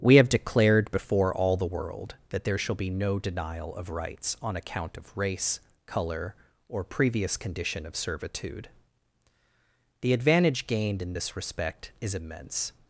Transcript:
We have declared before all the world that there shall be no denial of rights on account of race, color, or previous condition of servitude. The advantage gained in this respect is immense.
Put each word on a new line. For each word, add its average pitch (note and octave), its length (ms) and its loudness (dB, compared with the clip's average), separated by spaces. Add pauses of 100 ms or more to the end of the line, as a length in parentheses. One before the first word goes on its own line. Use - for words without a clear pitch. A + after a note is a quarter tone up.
We B2+ 120 10
have C3 140 10
declared A2 600 4
before F#2+ 420 2
all F#2 260 2
the F#2 80 -2
world F2 520 -6 (140)
that - 160 -6
there G2+ 120 0
shall G2 200 -2
be F#2 120 -2
no G2 300 0
denial E2 560 -6
of F2 140 -10
rights - 520 -6
on G#2+ 140 -4
account E2+ 420 -6
of - 200 -14
race, F#2+ 420 -2 (280)
color, E2 480 -4 (340)
or G2+ 160 -4
previous A#2 500 0
condition E2+ 500 -6
of E2 120 -12
servitude. - 720 -8 (1300)
The B2+ 120 2
advantage D3 540 4
gained G#2 360 -2
in F2+ 120 -6
this - 220 -8
respect - 580 -6 (100)
is G2 120 -2
immense. D#2+ 600 -8 (160)